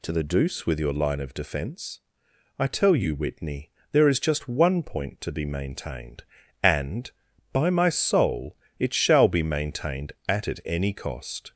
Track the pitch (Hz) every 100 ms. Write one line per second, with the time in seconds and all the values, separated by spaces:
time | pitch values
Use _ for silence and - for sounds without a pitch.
0 | - 82 76 90 151 - - 76 73 71
1 | 73 71 67 - 73 78 95 175 - -
2 | _ _ _ _ _ - 135 - 202 156
3 | 85 73 73 - 78 71 - _ _ 147
4 | 151 131 - 147 - 123 170 180 - 78
5 | 69 - - 76 73 71 69 65 - 64
6 | 58 58 - - _ _ 95 76 69 101
7 | 131 _ _ _ _ 131 165 180 180 -
8 | - 190 92 62 67 _ _ _ 127 -
9 | - 151 113 87 80 73 76 - 78 67
10 | 73 - - 101 - 65 - 85 98 101
11 | - 64 - - -